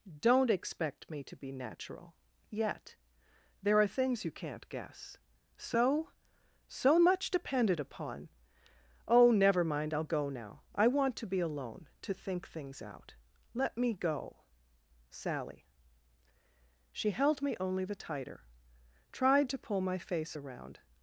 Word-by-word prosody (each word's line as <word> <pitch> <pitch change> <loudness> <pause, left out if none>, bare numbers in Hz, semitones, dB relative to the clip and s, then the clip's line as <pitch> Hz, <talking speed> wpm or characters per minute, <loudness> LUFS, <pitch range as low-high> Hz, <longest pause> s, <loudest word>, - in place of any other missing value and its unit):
"Don't 250 - +5
expect 165 -7 -2
me 145 -2 -6
to - - -13
be 135 -1 -10
natural 130 -2 -10 0.3
yet. 215 0 -4 0.7
There 210 +1 +5
are 210 - +6
things 255 +1 -1
you - - -2
can't - - -10
guess. - - -11 0.4
So 270 +7 +1 0.6
So 285 +5 +4
much 365 +2 +5
depended 255 - +1
upon 145 - -8 0.8
Oh, 240 +1 +9
never 195 -5 +5
mind! 155 -1 -2
I'll 155 +1 0
go 150 -2 -1
now. 120 -7 -10
I 210 +3 +5
want 270 0 +2
to 225 - -6
be 190 0 -1
alone, 150 -2 -5
to 195 - -4
think 185 -1 -6
things 140 -4 -10
out. - - -13 0.4
Let 260 0 -1
me 245 -1 +1
go, 165 -6 -4 0.7
Sally." - - -6 1.3
She 210 - -1
held 280 +5 +2
me 285 - 0
only 185 0 -1
the 205 - -5
tighter, 140 - -8 0.6
tried 270 +1 +4
to 270 - -4
pull 200 -4 -2
my 185 0 -1
face 165 -3 -4
around. 130 - -11
195 Hz, 140 wpm, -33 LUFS, 155-250 Hz, 1.3 s, Oh